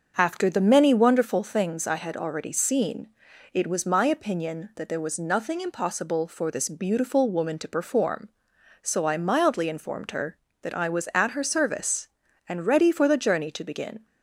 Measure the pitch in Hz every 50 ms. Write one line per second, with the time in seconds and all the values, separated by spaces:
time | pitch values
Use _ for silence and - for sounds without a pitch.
0 | _ _ _ - 180 170 - - - 190 - 202 190 202 262 285 294 285 254 214
1 | 226 247 254 247 240 - - 185 208 - - 220 190 170 165 165 - - 160 160
2 | - 165 - - - 160 147 156 - - 165 - - - 262 277 214 156 - -
3 | - _ _ _ _ - - - - - _ 185 180 165 180 180 - 180 185 185
4 | 220 285 311 302 - 208 190 170 165 160 165 165 165 214 _ - 160 - 165 165
5 | 156 156 - - 170 165 180 220 220 320 320 349 370 359 - - 202 175 - -
6 | 170 160 165 160 160 165 - - 170 160 - 139 - - 156 - 196 185 214 240
7 | 254 247 - 269 262 233 185 165 160 160 160 160 - - - 160 175 - - 233
8 | 175 - - - - - _ _ _ _ _ _ _ _ - _ _ - - 196
9 | 160 156 156 160 170 180 226 302 339 320 254 - 165 160 156 156 - - - -
10 | - - - - 139 156 - _ _ _ _ _ - - - - 175 165 170 170
11 | 170 - - 180 202 233 233 285 277 - - 330 302 226 - - - - - -
12 | - _ _ _ _ _ _ _ _ - 180 175 165 196 269 311 339 339 320 -
13 | 285 285 302 262 - 220 185 160 160 156 - - - - 151 - 147 - - 220
14 | _ _ _ _